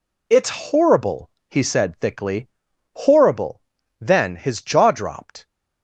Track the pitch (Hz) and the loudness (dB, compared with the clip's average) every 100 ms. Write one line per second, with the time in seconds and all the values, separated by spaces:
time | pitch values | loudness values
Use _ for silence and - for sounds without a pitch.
0 | _ _ _ 247 - - - 294 330 185 | _ _ _ 0 0 -12 -2 2 4 2
1 | 104 69 - _ _ 143 123 131 95 - | 0 -8 -14 _ _ -4 -2 -2 -2 -4
2 | 107 - 98 101 - _ _ _ _ - | -8 -6 -6 -6 -8 _ _ _ _ -4
3 | - 302 240 110 85 - _ _ _ _ | 2 4 4 0 -8 -10 _ _ _ _
4 | 113 185 98 87 139 113 - 151 220 113 | 0 0 0 -6 -8 -8 -2 2 2 0
5 | 92 71 - - _ _ _ _ | -10 -12 -18 -20 _ _ _ _